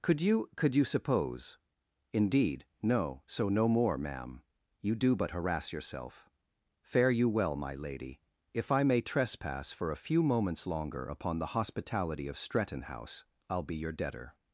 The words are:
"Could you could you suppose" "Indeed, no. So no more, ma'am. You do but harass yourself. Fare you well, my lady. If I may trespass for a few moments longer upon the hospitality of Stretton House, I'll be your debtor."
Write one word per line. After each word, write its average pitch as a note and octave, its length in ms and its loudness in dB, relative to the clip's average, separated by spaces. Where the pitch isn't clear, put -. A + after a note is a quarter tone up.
"Could D#3 200 2
you G#3+ 340 2
could C#3 200 2
you C#3+ 80 6
suppose" D#2+ 720 0
"Indeed, G#2 540 2
no. F#2 440 2
So G#2+ 220 -2
no G#2+ 200 4
more, A2+ 300 4
ma'am. C2 440 -6
You G#2+ 160 0
do B2+ 180 4
but F2+ 180 0
harass E2+ 400 -2
yourself. - 580 -10
Fare B2+ 280 4
you A#2+ 180 4
well, G2+ 280 2
my C#2 180 -4
lady. C2+ 480 -8
If A#2 180 -2
I C3+ 100 4
may B2+ 200 4
trespass D2+ 720 -4
for E2 200 -4
a D2+ 40 -2
few E3 260 0
moments A#2 440 0
longer D2+ 380 -4
upon E2 340 -4
the D#2+ 100 -2
hospitality F2+ 800 -4
of C#2+ 100 -8
Stretton F#2+ 440 -4
House, A#1 420 -12
I'll F2+ 140 -2
be D#2+ 140 -6
your D#2+ 160 -4
debtor." C2 440 -8